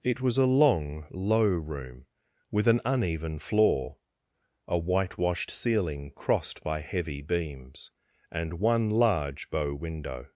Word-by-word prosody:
It 125 0 0
was 130 0 +1
a 130 - +5
long, 85 - +3
low 110 +4 +2
room, 70 -8 -4 0.4
with 105 +3 +1
an 115 +1 +6
uneven 80 - -1
floor, 105 -10 +2 0.7
a 85 - +1
whitewashed 90 0 0
ceiling 80 - -1
crossed - - -1
by 75 0 -2
heavy 80 -4 -4
beams, 70 -5 -4 0.4
and 85 0 -4
one 115 +1 +2
large 95 -12 +1
bow 75 -2 -1
window. 75 -5 -6
85 Hz, 125 wpm, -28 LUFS, 75-110 Hz, 0.7 s, an